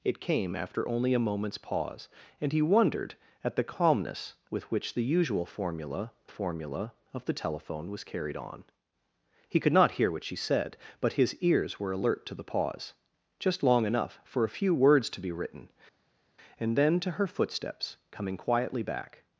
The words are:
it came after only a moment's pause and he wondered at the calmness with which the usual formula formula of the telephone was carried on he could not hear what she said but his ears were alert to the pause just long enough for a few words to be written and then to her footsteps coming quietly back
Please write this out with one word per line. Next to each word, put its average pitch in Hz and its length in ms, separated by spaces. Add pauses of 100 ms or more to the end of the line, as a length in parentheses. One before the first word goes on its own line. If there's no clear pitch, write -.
it 123 160
came 98 360
after 90 320
only 123 260
a 123 60
moment's 104 380
pause - 500 (320)
and 143 120
he 156 100
wondered 156 540 (280)
at - 120
the 120 80
calmness 117 720 (140)
with 104 220
which - 220
the 120 100
usual 127 420
formula 85 680 (140)
formula 85 680 (220)
of 127 120
the 151 80
telephone 80 580
was 104 120
carried 76 340
on 50 260 (840)
he 165 120
could 143 140
not 175 240
hear 107 120
what 80 140
she 92 120
said - 420 (220)
but 120 140
his 127 280
ears 131 380
were 95 120
alert 104 360
to 98 80
the - 80
pause - 500 (440)
just - 260
long 123 220
enough 104 380
for 120 200
a 107 120
few 190 180
words 139 380
to - 80
be 90 120
written 82 380 (880)
and 113 180
then 156 240
to 175 120
her 196 140
footsteps - 680 (140)
coming 95 260
quietly 120 460
back 64 400 (160)